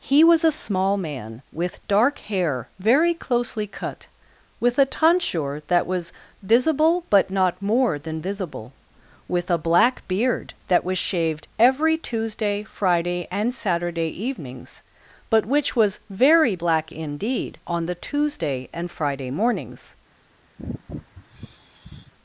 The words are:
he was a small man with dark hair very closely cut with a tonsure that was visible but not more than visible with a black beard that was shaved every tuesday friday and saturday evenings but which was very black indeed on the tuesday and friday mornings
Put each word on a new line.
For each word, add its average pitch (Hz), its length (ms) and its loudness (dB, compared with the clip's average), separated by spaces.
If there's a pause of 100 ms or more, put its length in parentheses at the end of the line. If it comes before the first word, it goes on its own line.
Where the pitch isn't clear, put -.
he 285 200 4
was 330 200 6
a 330 80 4
small 196 460 0
man 131 540 -6
with - 360 -6
dark 226 300 2
hair 165 520 -2 (100)
very 285 340 4
closely 240 540 -2
cut - 400 -8 (520)
with 240 200 2
a 269 60 6
tonsure 185 840 0
that 175 180 2
was 180 260 -4 (300)
visible 302 720 2
but 202 180 4
not 185 320 0
more 208 380 2
than 160 200 -4
visible 151 540 -6 (540)
with 180 240 -2
a 170 80 2
black 175 480 2
beard 190 480 -2 (140)
that 180 140 2
was 185 140 -2
shaved 160 500 -2 (120)
every 285 400 2
tuesday 214 640 -4
friday 175 640 -2
and 214 240 -2
saturday 170 560 -2
evenings 151 720 -8 (480)
but 226 160 4
which 285 300 0
was 208 240 2 (100)
very 262 460 4
black 165 400 -2
indeed 156 720 -4
on 170 180 -2
the 170 120 -4
tuesday 170 760 -2
and 170 180 -6
friday 139 400 -4
mornings 165 680 -2 (2250)